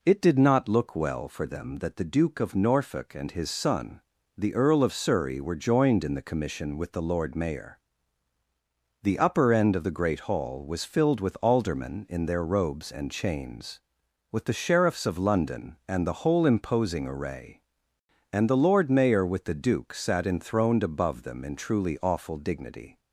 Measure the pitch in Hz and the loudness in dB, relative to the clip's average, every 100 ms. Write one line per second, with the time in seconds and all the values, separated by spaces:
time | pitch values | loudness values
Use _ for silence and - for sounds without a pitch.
0 | - 196 180 135 139 131 107 113 120 - | 4 4 6 6 6 6 4 0 0 -2
1 | 76 64 71 - 76 - 62 69 82 - | -2 -2 -8 -8 -6 -6 -10 -6 -8 -6
2 | 85 135 165 - 113 95 110 135 - 67 | -2 2 2 0 -2 2 2 2 0 -10
3 | 62 73 71 - 78 - 156 92 57 78 | -10 -10 -8 -6 -6 -2 -2 -2 -6 -16
4 | _ _ _ - 104 113 135 156 123 - | _ _ _ -4 -2 2 2 4 2 0
5 | - 107 67 65 71 82 - 120 135 107 | 0 0 0 -4 -6 -4 2 4 4 4
6 | 73 69 - 82 73 - 78 73 85 90 | 2 -4 -4 -6 -6 -6 -6 -6 -6 -6
7 | 82 87 78 78 82 71 50 - _ _ | -2 -2 -2 -2 -4 -4 -10 -20 _ _
8 | _ _ _ _ _ _ _ _ _ _ | _ _ _ _ _ _ _ _ _ _
9 | 104 95 175 - 123 113 104 92 80 80 | -2 2 0 4 4 6 4 2 -2 -2
10 | 85 73 - 92 64 65 71 82 - 165 | -2 -2 -4 -4 -4 -8 -8 -8 -4 2
11 | 151 127 95 - 113 123 98 67 64 87 | 2 2 -2 0 2 2 0 -4 -6 -10
12 | 107 87 82 87 82 101 85 71 - 62 | -6 -4 -2 -2 0 0 0 -4 -12 -8
13 | 69 - 104 76 64 57 - - _ _ | -8 -4 -4 -4 -8 -14 -16 -18 _ _
14 | _ _ _ 110 - 117 - 175 180 - | _ _ _ -6 -4 -4 2 2 2 0
15 | - 85 98 101 73 60 62 - - 92 | -6 0 2 2 0 -4 -12 -16 -6 -2
16 | 87 82 160 170 160 113 - 117 110 82 | -2 0 0 2 4 2 0 -2 0 -4
17 | 67 67 69 65 60 - _ _ _ _ | -6 -6 -8 -10 -16 -20 _ _ _ _
18 | _ _ _ 101 113 131 165 202 147 135 | _ _ _ 0 2 4 4 4 4 4
19 | 131 104 92 92 - 76 123 85 - - | 6 4 2 -2 -4 -2 0 0 -2 -8
20 | - 90 92 87 - 110 113 117 95 76 | -2 0 0 -2 -2 0 2 2 0 -2
21 | 85 62 62 62 67 71 - 107 90 73 | -2 -2 -12 -10 -10 -10 -2 -2 0 -2
22 | 92 85 - 78 76 82 60 58 57 _ | -2 -2 -6 -8 -6 -6 -8 -14 -18 _
23 | _ | _